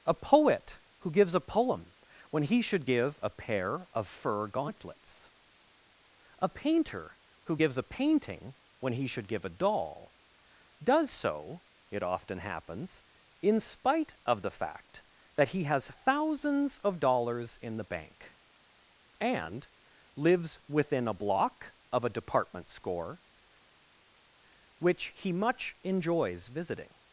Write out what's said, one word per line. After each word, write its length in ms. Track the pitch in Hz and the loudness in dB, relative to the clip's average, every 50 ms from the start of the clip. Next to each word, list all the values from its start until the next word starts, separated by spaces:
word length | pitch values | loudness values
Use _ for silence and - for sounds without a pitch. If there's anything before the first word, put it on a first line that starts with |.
| _ | _
A 120 | 165 170 | 0 0
poet 640 | - - - 269 302 302 254 135 - - - - - - - - - | 0 6 6 8 8 8 6 4 2 -2 -14 -20 -20 -20 -20 -20 -8
who 100 | - 185 | -6 0
gives 240 | 151 196 202 175 165 | 4 4 4 6 4
a 60 | 175 | 0
poem 520 | - - - 208 247 254 - 170 85 - - - - - - - - - | 0 2 0 2 2 2 0 -2 -4 -14 -20 -20 -20 -20 -20 -20 -12 -2
when 100 | - 160 | 0 0
he 220 | 147 135 226 247 226 | 2 4 2 2 2
should 240 | - - 180 139 | 2 0 0 2
give 340 | 127 127 120 120 143 143 - | 2 2 2 2 0 -2 -4
a 80 | - 104 | -6 -6
pair 600 | - - - - 110 98 90 98 127 185 180 - - | -6 -6 -4 -2 0 0 0 0 -2 -4 -8 -4 -4
of 140 | 113 107 | -4 -4
fur 400 | - - - - 135 107 104 107 | -4 -10 -4 -2 -2 0 0 -2
gauntlets, 840 | 104 - 127 143 - 208 - - 85 - - - - - - - - _ _ _ _ _ _ - _ _ - _ _ _ _ _ _ - _ - - - - | -2 -4 -4 -4 -4 -8 -10 -14 -14 -14 -16 -20 -20 -20 -20 -20 -20 _ _ _ _ _ _ -20 _ _ -20 _ _ _ _ _ _ -20 _ -20 -20 -6 -4
a 80 | - | -4
painter 720 | 180 - - - 294 320 330 311 - - 92 78 - - - _ _ _ _ _ | -4 -4 -4 0 2 2 2 2 0 -6 -10 -10 -12 -18 -20 _ _ _ _ _
who 120 | - 160 | -4 2
gives 240 | 147 160 151 123 127 | 2 2 2 2 -2
a 40 | |
painting 720 | - - - - 262 302 311 285 - - 92 - - 117 135 _ _ _ _ _ | -6 -6 -4 0 2 4 4 2 2 -2 -12 -12 -12 -16 -18 _ _ _ _ _
when 140 | - 131 | -2 -2
he 140 | 117 123 139 | -2 -2 -2
should 200 | 120 - 127 107 | -4 -4 -6 -4
give 160 | 95 113 98 | -4 -4 -4
a 60 | 87 95 | -4 -6
doll, 640 | 85 95 180 202 214 156 85 76 71 - - - - - - _ - _ _ - - - - - - _ | -4 0 0 0 2 0 -4 -6 -8 -14 -18 -20 -20 -20 -20 _ -20 _ _ -20 -20 -20 -20 -20 -20 _
does 280 | 147 226 262 320 320 254 | 2 4 4 4 2 0
so, 520 | - - - 104 76 76 76 87 147 175 _ _ _ _ _ - | -4 -2 -2 -2 -2 -2 -8 -12 -12 -14 _ _ _ _ _ -8
it 140 | 101 101 | -4 -2
often 360 | 92 87 90 90 - - 98 90 | 0 0 -2 -2 -2 -6 -8 -6
happens, 600 | 85 104 87 80 - - 82 101 160 190 - - - - - - - - - - | -6 -6 -8 -8 -8 -8 -8 -8 -8 -10 -12 -20 -20 -20 -20 -20 -20 -20 -14 0
in 180 | - 202 220 220 | 2 2 2 2
spite 580 | - - - - - 254 294 330 302 - - - - | 0 -4 -16 -2 0 0 2 2 -2 -4 -8 -6 0
of 160 | - 120 101 | 0 0 0
the 80 | 90 98 | 0 -8
fact 520 | - - 92 78 - - - - - - - - - - - - _ | -4 -4 -6 -6 -6 -12 -20 -20 -20 -20 -20 -20 -20 -20 -20 -8 _
that 140 | - 143 127 | 2 2 2
he 140 | - 190 | 2 -4
has 260 | 160 143 151 135 - - | 0 0 0 -2 -2 -6
thousands 880 | - - - 247 269 294 311 311 302 269 - 294 285 285 285 269 - - - | -16 0 0 2 2 2 0 0 -2 -2 0 0 2 2 0 0 -2 -2 -2
of 160 | 202 185 165 | -2 0 2
dollars 560 | 147 131 127 123 120 120 120 120 120 113 - - | 2 2 4 4 2 0 -2 -4 -6 -8 -10 -10
in 160 | - 117 110 110 | -8 -6 -6 -6
the 60 | 104 | -6
bank 520 | - 92 82 76 71 - - - - - - - _ - - - _ - - - _ _ _ - - - - | -6 -6 -8 -8 -12 -20 -20 -20 -20 -20 -20 -20 _ -20 -20 -20 _ -20 -20 -20 _ _ _ -20 -20 -8 -4
and 500 | - 240 247 - 80 80 92 131 - - - - _ - - - - - - | -2 -2 -2 -2 -4 -6 -8 -10 -12 -14 -20 -20 _ -20 -20 -20 -20 -16 -8
lives 460 | 139 147 165 180 180 170 156 - - - - | 2 4 6 6 6 2 -6 -10 -14 -10 0
within 400 | 143 151 143 - 147 131 120 113 | 0 0 2 2 0 0 2 0
a 60 | 104 | -2
block 580 | 92 104 101 98 98 226 262 - - - - - _ _ - | -2 0 2 2 2 2 0 -2 -10 -20 -20 -20 _ _ -2
of 140 | - 123 120 | -2 0 0
a 60 | 120 | 0
department 580 | 104 117 - - - 127 92 - - 90 82 - | -4 -4 -6 0 0 0 0 0 -8 -14 -12 -12
score, 540 | - - - 101 90 85 82 90 151 - - - - - - - - - - _ _ - _ _ - - _ - - - _ - - - - - - - - - - _ | -16 -10 -6 -6 -4 -4 -6 -8 -10 -14 -18 -20 -20 -20 -20 -20 -20 -20 -20 _ _ -20 _ _ -20 -20 _ -20 -20 -20 _ -20 -20 -20 -20 -20 -20 -20 -20 -20 -12 _
which 320 | 160 175 175 - - - - | 2 2 2 2 -4 -12 -12
he 200 | - - 190 170 | -6 -4 -2 -2
much 420 | 180 214 233 247 - - - - - - | 0 0 0 -2 -2 -8 -10 -10 -8 -4
enjoys 640 | 185 190 190 156 165 170 165 131 95 87 87 87 | -2 0 0 2 2 2 2 2 0 -2 -6 -12
visiting. 480 | 113 123 156 170 - 110 85 76 - - - - - | -10 -10 -10 -6 -6 -8 -8 -8 -18 -20 -20 -20 -20